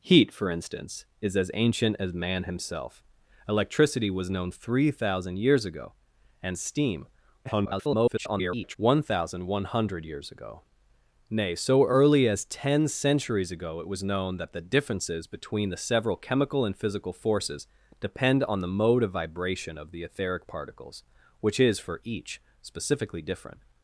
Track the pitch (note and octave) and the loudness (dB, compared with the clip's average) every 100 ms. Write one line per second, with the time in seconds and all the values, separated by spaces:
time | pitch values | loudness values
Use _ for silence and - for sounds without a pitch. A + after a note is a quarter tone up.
0 | - F3+ A2 - G2 E2+ - - F#2 - | 8 8 8 0 -2 -2 -6 -12 -12 -14
1 | - _ G#2 G2 F#2 - A#2 A2+ A2+ G#2 | -16 _ -2 0 0 2 0 2 0 0
2 | F#2+ F2 F2 F#2 F#2 F2+ - E2 B1 - | -4 -4 -2 -4 -4 -8 -6 -8 -8 -14
3 | _ _ _ - - G#2 G2 - D3+ B2+ | _ _ _ -16 -2 0 0 4 4 4
4 | G#2 F#2 F#2 F#2+ F2+ - - B2 D3 - | 0 -2 -2 -2 -4 -6 -2 2 2 0
5 | G#2+ F#2 F2+ F#2 A#2+ C#3+ G2+ D#2 - _ | -2 -2 -4 0 4 4 2 -10 -14 _
6 | _ _ _ _ F#2 F2+ - - C#3+ E2 | _ _ _ _ -8 -6 -6 -2 -2 -2
7 | - _ _ _ - G#2 G2 G2 D3 A2 | -10 _ _ _ -2 0 0 -2 0 4
8 | A#2+ A2 - G2+ F2+ F2 F#2 - A2 D3 | 2 2 -4 -2 -2 -4 -8 0 4 4
9 | - F#2+ E2+ F2+ F2+ G2+ F#2 A#2+ G#2+ F2+ | 2 -2 -2 -6 -4 -2 0 0 0 -2
10 | D#2+ D2 - - A1 - _ _ _ _ | -8 -10 -12 -16 -16 -16 _ _ _ _
11 | _ _ _ A2 G2 E2+ - C3 C3+ C3 | _ _ _ -2 -2 -2 4 4 6 6
12 | D3 D3 A#2+ G2+ - - C#3 D3 D#3 - | 8 6 4 2 -4 -6 0 2 2 0
13 | C#3+ C#3+ - G#2+ F2 E2+ E2+ D#2+ E2+ F#2+ | 2 2 2 -2 -2 -6 -8 -8 -6 -4
14 | G2 G2 F#2 F2+ E2+ F2 F2 C3 - G2 | -2 -2 -2 -4 -6 -8 2 2 2 -6
15 | - E2 - - - G#2+ G2+ F2 - A#2 | -4 -6 -8 -14 -4 -2 -2 -4 0 2
16 | A2+ F2 - C3 C#3+ C#3 A2 F#2+ A2 G2 | 2 -4 -2 0 0 0 -2 -2 -4 -4
17 | F#2 - A2+ G#2 - D2 - _ _ - | -8 -4 0 0 -2 -8 -12 _ _ -10
18 | - - C3 C3+ C3 G2+ F2+ G2 A2 B2 | -10 0 2 4 2 0 0 2 4 4
19 | G#2+ F2+ E2 D#2+ F2+ F#2 - D2+ D2+ E2+ | 2 -2 -6 -4 -4 -4 -6 -12 -12 -10
20 | E2 - F#2+ F2+ - D#2+ C#2+ - C2 - | -10 -4 -4 -4 -6 -10 -10 -14 -18 -18
21 | _ _ _ _ G#2+ - B2+ G2 - E2 | _ _ _ _ 0 4 4 4 -6 -10
22 | A2+ G2+ - - _ _ - - - B2 | -8 -10 -10 -16 _ _ -16 -10 -4 -4
23 | G#2+ E2+ D#2+ F2 - - _ _ | -4 -8 -8 -8 -10 -20 _ _